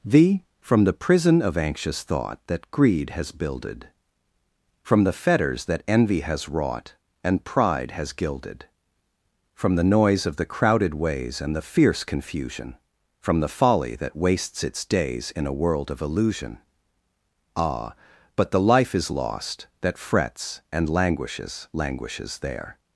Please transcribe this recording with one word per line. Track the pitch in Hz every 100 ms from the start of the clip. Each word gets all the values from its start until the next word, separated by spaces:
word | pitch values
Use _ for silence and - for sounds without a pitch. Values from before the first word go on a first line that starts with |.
V | 107 139 175 196 _ _
From | - 113
the | 95 -
prison | - 180 170 165
of | 104
anxious | 80 78 73 80 73
thought | - 78 50 57 -
that | 87 -
greed | - 135 85 69
has | - 80
builded, | - 78 64 50 55 - _ _ _ _ _ _ _ _ _
From | - 107
the | 95
fetters | - - 170 73 62
that | - 85 -
envy | 110 110 87
has | 76 76 -
wrought | 78 69 60 - _ _ _
and | 90 95
pride | - - 107 73 64
has | - 73
gilded, | - 80 67 50 - - _ _ _ _ _ _ _ _
From | _ 101
the | 90
noise | 87 107 104 98
of | - 76
the |
crowded | 82 - 113 110 92
ways | 73 82 69 60 64
and | 71
the | 78
fierce | - - 135 -
confusion, | - 73 - 76 64 - 60 - _ _ _ _
From | - 85
the | 76
folly | - 127 104 64 60
that | 71 78
wastes | 90 92 - -
its | 69 -
days | - 98 71 60 60
in | -
a | 71
world | 69 85 78 71
of | 71
illusion, | 76 87 113 98 60 57 _ _ _ _ _ _ _ _ _
(Ah, | - 80 60 57 - _ _ _
but | - 95
the | 95
life | 101 127 120
is | 95 -
lost | 69 58 53 - - - _
that | 92 -
frets | - 104 62 - - - _
and | 82 78
languishes | 85 92 85 62 - 50 - -
languishes | 80 71 65 55 - 50 -
there!) | 69 60 50 - _